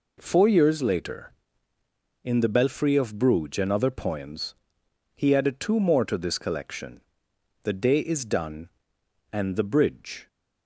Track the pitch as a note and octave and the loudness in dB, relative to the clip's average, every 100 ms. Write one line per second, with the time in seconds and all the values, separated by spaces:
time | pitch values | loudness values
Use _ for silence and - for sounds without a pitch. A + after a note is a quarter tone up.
0 | _ _ - E3+ G#3+ G3 D3+ D#3 B2 F2+ | _ _ 0 4 6 6 4 2 0 0
1 | - B1+ - _ _ _ _ _ _ _ | -4 -12 -16 _ _ _ _ _ _ _
2 | _ _ B2 A#2+ A2+ A2+ C3 - D3 C#3+ | _ _ -2 0 2 2 0 0 0 2
3 | A#2+ G#2 B2+ G2 D2+ - F#2+ G#2 C3 - | 0 2 2 4 0 -4 0 0 0 -2
4 | F#2 D2+ C#2 D2+ - _ _ _ _ _ | -6 -6 -8 -10 -12 _ _ _ _ _
5 | _ _ C#3+ C#3 C3+ C3 - A3 F#3+ D3 | _ _ 2 2 0 -4 -2 0 2 2
6 | G#2+ G2+ F2 - - D#2 - - C2 A#1+ | 0 -2 -4 -4 -4 -6 -8 -12 -14 -16
7 | _ _ _ _ _ _ - F#2+ B2 D3+ | _ _ _ _ _ _ -8 -2 2 2
8 | - D#3 A#2 G2+ D#2+ D#2 E2+ _ _ _ | 0 -6 -2 -2 -2 -10 -14 _ _ _
9 | _ _ _ G#2+ F#2+ F#2+ G2+ C#3+ G#2+ B1 | _ _ _ -4 -2 -2 0 2 2 -2
10 | - - - _ _ _ | -16 -16 -18 _ _ _